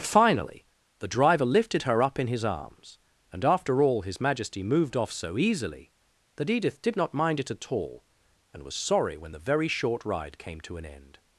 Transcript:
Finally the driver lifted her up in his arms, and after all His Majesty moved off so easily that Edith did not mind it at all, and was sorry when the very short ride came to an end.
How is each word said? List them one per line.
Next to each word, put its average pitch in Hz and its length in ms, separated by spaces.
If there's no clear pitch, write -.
Finally 208 640
the 104 100
driver 139 380
lifted 175 380
her 117 180
up 135 160
in 131 100
his 113 180
arms, 78 520
and 92 140
after 139 360
all 131 200
His 92 200
Majesty 120 420
moved 131 340
off 110 140
so 85 260
easily 120 540
that 147 140
Edith 208 320
did 226 140
not 175 180
mind 156 260
it - 120
at - 200
all, 73 320
and 73 120
was 67 120
sorry 120 420
when 80 160
the 78 80
very 151 280
short 120 380
ride 80 320
came 80 240
to 87 160
an 80 80
end. 69 340